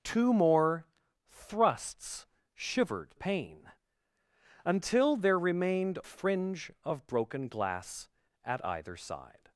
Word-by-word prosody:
Two 240 +2 +3
more 165 -3 +5 0.4
thrusts 225 +1 -1 0.3
shivered 250 -1 -2
pane 170 - -5 0.9
until 235 - +3
there 195 -2 +4
remained 180 +1 +1
fringe 190 -2 -3
of 145 -5 -5
broken 125 +2 -2
glass 95 -5 -5 0.4
at - - -3
either - - -5
side. - - -12
180 Hz, 95 wpm, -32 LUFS, 155-195 Hz, 0.9 s, more